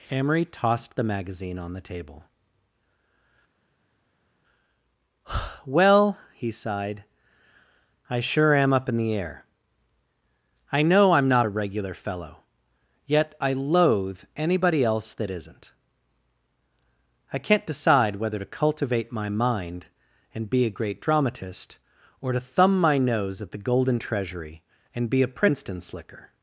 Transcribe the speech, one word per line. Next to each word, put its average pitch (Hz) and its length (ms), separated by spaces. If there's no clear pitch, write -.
Amory 147 360
tossed - 500
the 127 80
magazine 95 560
on 87 140
the 92 80
table. 78 440
"Well," 196 520
he 117 180
sighed, 104 520
"I 123 120
sure 151 340
am 139 200
up 131 140
in 120 80
the 113 180
air. 82 320
I 147 100
know 185 320
I'm 139 140
not 123 180
a 110 60
regular 101 440
fellow, 85 500
yet 151 340
I 135 140
loathe 135 680
anybody 165 480
else 110 300
that 98 180
isn't. 80 420
I 139 60
can't 208 280
decide 131 480
whether 104 240
to 95 60
cultivate 123 680
my 107 180
mind 104 580
and 110 160
be 127 160
a 107 140
great 104 240
dramatist, 131 760
or 131 120
to 123 80
thumb 190 400
my 151 180
nose 107 440
at 95 100
the 107 60
Golden 123 400
Treasury 87 680
and 120 160
be 131 120
a 123 60
Princeton 131 540
slicker." - 480